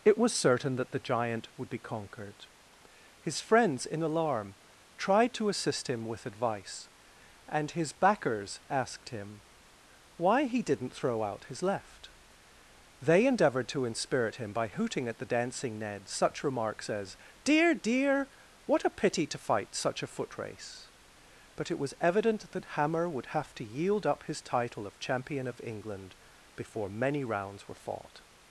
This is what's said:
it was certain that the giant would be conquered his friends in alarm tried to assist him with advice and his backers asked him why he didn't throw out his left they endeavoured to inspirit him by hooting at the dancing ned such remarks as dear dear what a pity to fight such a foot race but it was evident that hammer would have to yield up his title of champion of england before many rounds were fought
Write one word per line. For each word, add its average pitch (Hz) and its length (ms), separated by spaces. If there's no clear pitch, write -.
it 202 140
was 233 160
certain 127 440
that 127 140
the 135 80
giant 117 580
would 123 120
be 127 80
conquered 104 680
his - 200
friends 220 460
in 156 160
alarm 151 540
tried 220 380
to 214 140
assist - 380
him 113 180
with 113 200
advice 107 640
and 151 220
his 160 240
backers 131 760
asked - 420
him 104 340
why 220 280
he 233 180
didn't 127 320
throw 117 260
out 101 220
his - 180
left - 480
they 170 260
endeavoured 147 420
to 131 160
inspirit 117 520
him 104 160
by 113 160
hooting 180 380
at 113 120
the 131 60
dancing 120 520
ned 104 300
such - 360
remarks 120 460
as 101 260
dear 311 320
dear 269 520
what 302 180
a - 60
pity 175 380
to - 100
fight 107 380
such - 260
a 139 60
foot - 280
race - 540
but - 140
it 175 80
was 139 240
evident 208 520
that - 200
hammer 165 340
would 156 300
have 143 160
to 135 120
yield 160 420
up 147 160
his - 180
title 120 460
of - 100
champion 131 480
of 120 180
england 101 520
before 110 340
many 135 340
rounds 101 440
were - 80
fought - 480